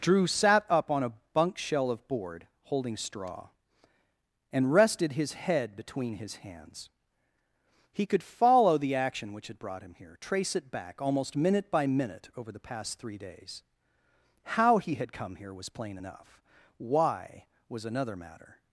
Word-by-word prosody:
Drew 185 +2 +5
sat 210 +4 +5
up 160 -3 +3
on 140 -2 +1
a 120 -1 -4
bunk 160 +10 -1
shell 135 -5 -1
of 120 +1 -8
board 90 -11 -7 0.2
holding 130 -6 -4
straw, 95 -3 -9 1.0
and 130 +1 +1
rested 200 -5 +6
his 145 0 -3
head 120 - -2
between 115 +1 -7
his 105 -1 -11
hands. 85 -7 -16 1.0
He 205 +1 -1
could 195 -3 0
follow 240 -9 +6
the 140 -2 -2
action 130 -5 -3
which 105 - -13
had 115 -2 -15
brought 95 -6 -10
him 90 -3 -20
here, 85 -3 -22
trace 195 -1 -2
it 150 -9 -5
back - - -10
almost 135 0 -1
minute 195 +7 +2
by 165 -6 +2
minute 135 -2 -2
over 120 -3 -11
the 105 - -16
past 105 -2 -8
three 110 -4 -12
days. 100 -1 -14 0.8
How 230 +1 +5
he 170 -6 -3
had 125 -2 -7
come 95 -3 -10
here 100 0 -14
was 95 +2 -11
plain 105 -5 -11
enough; 95 0 -16 0.4
why - - -1 0.2
was 115 -2 -10
another 115 -1 -4
matter. 85 -2 -18
130 Hz, 165 wpm, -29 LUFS, 105-165 Hz, 1.0 s, rested